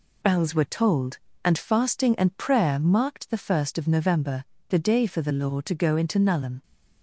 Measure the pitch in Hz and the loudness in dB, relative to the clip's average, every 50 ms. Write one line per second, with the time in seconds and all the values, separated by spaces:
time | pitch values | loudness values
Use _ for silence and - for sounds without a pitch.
0 | _ _ _ _ - 196 185 175 165 151 160 156 147 _ - - 233 220 175 139 | _ _ _ _ 0 2 2 2 0 0 0 0 -2 _ -2 0 2 2 2 2
1 | 127 127 - - - - - - - 180 170 - - - 220 226 247 247 - - | -2 -4 -8 -12 -20 -20 -20 -4 0 0 0 0 0 0 0 0 0 -2 -2 0
2 | 262 247 226 - 190 180 _ - - - 277 240 180 147 139 139 151 170 190 220 | 0 0 2 2 0 0 _ -4 -2 0 2 2 2 2 0 0 2 2 2 2
3 | 254 285 _ - - _ 226 214 - - 190 156 147 - - 165 147 160 160 160 | 0 -2 _ -12 -10 _ -8 -8 -4 -2 -2 0 0 -2 -6 -4 -2 0 0 2
4 | 160 185 175 156 143 143 131 131 - _ - - _ _ - 170 160 208 226 247 | 2 0 0 0 -2 -2 -6 -8 -8 _ -20 -20 _ _ -2 0 2 2 2 2
5 | 247 190 - 170 143 147 139 139 139 139 139 139 - - 180 156 175 156 156 160 | 0 0 -2 -4 -2 -2 -2 -2 -2 -2 -4 -4 -4 -6 -4 0 0 0 2 0
6 | 165 160 - 202 202 196 180 151 127 127 127 131 _ _ _ _ _ _ _ _ | -2 0 0 0 2 2 0 0 -2 -6 -8 -10 _ _ _ _ _ _ _ _